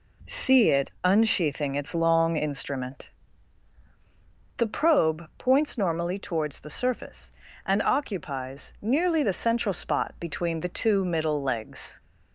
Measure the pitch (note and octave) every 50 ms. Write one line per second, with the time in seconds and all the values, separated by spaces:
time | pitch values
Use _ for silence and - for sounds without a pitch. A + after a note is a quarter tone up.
0 | _ _ _ _ - - - - - - C4 C4 A3 E3 C#3+ C#3 C3+ - - -
1 | - F3+ G3 G#3+ A3+ G#3 - - F3+ D3 C3+ - D3+ C#3 C3+ C#3+ D3 - - E3
2 | E3 E3 E3 E3 E3 E3 E3+ - D3 D3+ C#3+ - - - C#3 C3 B2+ B2+ C3+ -
3 | - - _ _ - _ - - - _ _ - _ - - - - - - _
4 | _ _ _ _ - - - - - - _ - A#3 G#3+ - - - E4+ D4+ G3
5 | D#3+ D#3+ D#3+ D#3 E3 - _ - - B3 C4 C#4+ D#4 - - - G3+ F3 E3 E3
6 | F3 E3+ F#3 G3 - - F3 D#3+ D3+ D3 - - - D3+ - - - B3+ A#3+ -
7 | - - - - - - - - - - - - - - G3 G#3 - - A#3+ C#4+
8 | C#4+ - G#3+ E3+ - - C#3 C3 B2+ C3 C3+ C#3+ - - - - - G#3+ B3+ D#4
9 | F4+ F4+ E4 D#4 C#4+ G#3+ F3+ - - A#3 A#3 A#3 - G#3+ F3+ - - - D3+ C3+
10 | B2 - - - F3 E3 - - F3 E3+ E3 D#3+ E3+ F3+ - - - A3+ G#3 G3
11 | F#3+ F3+ E3+ D#3+ D#3 D#3 D3+ D3 C#3 C3+ A#2+ A2+ A2+ C3+ C#3 - - - - -
12 | _ _ _ _ _ _